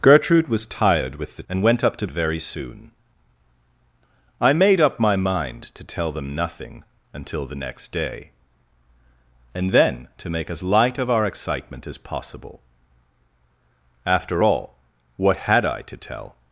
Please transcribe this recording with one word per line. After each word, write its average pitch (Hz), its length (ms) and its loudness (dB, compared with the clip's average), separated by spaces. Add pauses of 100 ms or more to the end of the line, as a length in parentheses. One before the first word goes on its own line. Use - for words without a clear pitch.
Gertrude 151 460 6
was 110 180 -2
tired 76 520 0
with 76 200 -8
the - 120 -14
and 95 140 -2
went 120 200 4
up 113 120 2
to 107 140 -4
very 80 280 -2
soon. 58 520 -8 (1500)
I 127 140 4
made 190 260 6
up 147 220 2
my 107 160 4
mind 82 460 -2 (120)
to - 100 -14
tell 82 280 -4
them 71 220 -6
nothing; 65 500 -6 (300)
until 73 320 -6
the 65 100 -10
next 65 360 -10
day, 67 380 -6 (1200)
and 92 180 -2
then 110 360 2 (100)
to - 120 -8
make 82 200 -4
as 82 120 -6
light 107 360 2
of 127 100 -2
our 113 160 2
excitement 76 600 -6
as 71 100 -10
possible. - 640 -10 (1400)
After 90 400 2
all, 85 360 0 (380)
what 95 200 4
had 110 280 2
I 55 180 -4
to - 140 -14
tell? 53 420 -12 (140)